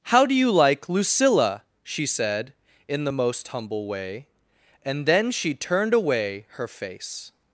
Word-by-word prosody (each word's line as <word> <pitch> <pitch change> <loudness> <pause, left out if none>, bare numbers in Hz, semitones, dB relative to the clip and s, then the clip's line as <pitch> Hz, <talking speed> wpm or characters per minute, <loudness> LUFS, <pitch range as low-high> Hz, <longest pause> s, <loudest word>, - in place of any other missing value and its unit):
"How 250 +3 +6
do 270 - 0
you 260 -2 +4
like 140 -5 +4
Lucilla?" 200 +9 +3 0.2
she 155 - -4
said, 110 0 -2 0.3
in 145 +1 -3
the 140 - -1
most 125 -3 -2
humble 110 -4 -7
way; 100 +6 -8 0.6
and 140 +1 -5
then 190 +10 +4
she 170 -10 -1
turned 190 - -1
away 105 - 0
her - - -7
face. - - -11
145 Hz, 150 wpm, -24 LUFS, -, 0.6 s, How